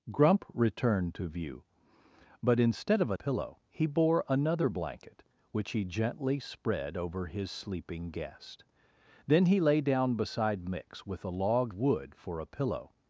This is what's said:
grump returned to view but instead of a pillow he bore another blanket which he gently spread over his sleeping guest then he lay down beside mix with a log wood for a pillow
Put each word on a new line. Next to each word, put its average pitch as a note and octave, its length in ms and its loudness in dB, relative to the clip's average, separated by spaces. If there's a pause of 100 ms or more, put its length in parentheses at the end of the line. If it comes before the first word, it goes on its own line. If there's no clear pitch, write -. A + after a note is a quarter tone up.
grump D3+ 440 6
returned G#2+ 600 2
to F#2+ 120 -6
view D2+ 360 -6 (800)
but A#2+ 180 4
instead A#2+ 420 2
of B2 100 0
a F#2 60 -2
pillow - 460 -4 (120)
he D#3+ 160 0
bore D#3+ 420 2
another D3 400 0
blanket E2 560 -6 (300)
which G#2+ 200 -2
he G#2+ 120 0
gently A#2+ 560 -2
spread D#2 560 -4
over F2 300 -4
his F#2+ 240 -6
sleeping F2 600 -8
guest D#2 540 -10 (600)
then E3+ 200 4
he F#3+ 140 4
lay D#3 200 4
down C3 360 2
beside G#2+ 520 -2
mix - 380 -8
with F#2+ 180 -6
a F#2+ 60 -4
log G#2 440 0
wood F2+ 420 -2
for E2+ 240 -8
a D#2 60 -4
pillow F2 460 -4 (180)